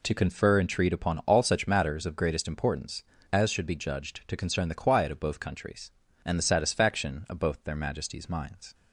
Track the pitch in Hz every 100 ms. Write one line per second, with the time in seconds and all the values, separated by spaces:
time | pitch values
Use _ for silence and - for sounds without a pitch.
0 | - 110 90 - 104 101 90 - 90 87
1 | 87 82 - 107 123 107 - 101 80 76
2 | 85 78 85 80 - 78 127 76 - -
3 | _ _ _ 95 107 - 85 82 - 69
4 | - - - 92 90 - 85 80 - 127
5 | 76 73 78 71 73 73 - - - _
6 | _ _ - 87 - 85 78 - 110 -
7 | 73 69 - 85 82 71 - 76 71 71
8 | - - - 82 67 - - _ _